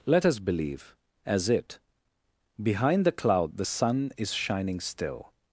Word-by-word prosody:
Let 175 +6 +5
us 160 -11 +4
believe, 80 -8 -4 0.3
as - - +1
it, - - 0 0.8
'Behind 130 - +2
the 175 - +6
cloud 85 - +1
the 95 - -2
sun 130 +6 0
is 105 -4 -3
shining 95 -3 -2
still.'" 90 - -6
105 Hz, 140 wpm, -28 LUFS, 90-135 Hz, 0.8 s, the